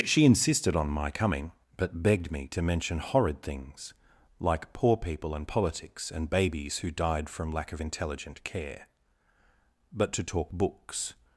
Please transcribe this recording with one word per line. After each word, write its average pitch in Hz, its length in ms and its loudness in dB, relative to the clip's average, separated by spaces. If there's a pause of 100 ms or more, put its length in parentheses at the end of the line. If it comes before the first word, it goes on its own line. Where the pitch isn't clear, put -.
She 156 200 6
insisted 120 500 6
on 76 140 2
my 73 220 -2
coming, 85 400 0 (260)
but 87 260 -2
begged 90 280 2
me 69 180 -6
to - 120 -2
mention 85 380 0
horrid 82 420 2
things, 69 520 -10 (460)
like - 340 -2
poor 117 240 4
people 80 380 -6
and 76 120 -6
politics - 680 -4
and 80 180 -4
babies 78 500 0
who 87 120 -4
died 80 380 -2
from 80 220 -6
lack 78 200 -4
of 80 100 -8
intelligent 78 640 -6
care, 73 440 -10 (1040)
but 104 220 0
to 95 100 -2
talk 85 300 -2
books. - 600 -4 (240)